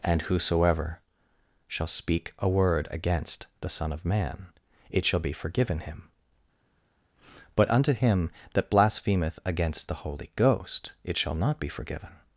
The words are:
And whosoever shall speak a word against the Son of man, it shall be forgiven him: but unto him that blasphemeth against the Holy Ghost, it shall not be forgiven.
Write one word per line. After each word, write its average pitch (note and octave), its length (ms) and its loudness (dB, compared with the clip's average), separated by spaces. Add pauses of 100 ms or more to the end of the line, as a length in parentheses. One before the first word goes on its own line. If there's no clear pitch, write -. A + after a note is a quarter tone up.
And E2+ 200 2
whosoever E2+ 760 2 (640)
shall - 200 -4
speak - 520 -2
a G2 100 0
word F#2 420 2
against - 560 -2 (140)
the D#2+ 80 -6
Son D2+ 240 -2
of D2+ 120 -10
man, F#2 420 -2 (420)
it F#2 160 0
shall F#2 140 0
be D#2 120 -2
forgiven E2+ 480 -4
him: - 300 -14 (1500)
but G#2 140 4
unto C#3 240 4
him G2+ 380 2 (240)
that - 160 0
blasphemeth G2 760 2
against E2 440 -2
the - 120 -6
Holy C#2+ 360 -8
Ghost, - 560 0 (100)
it F2+ 140 -4
shall D#2 180 -2
not G#2 240 0
be C#2+ 100 -6
forgiven. - 420 -10 (260)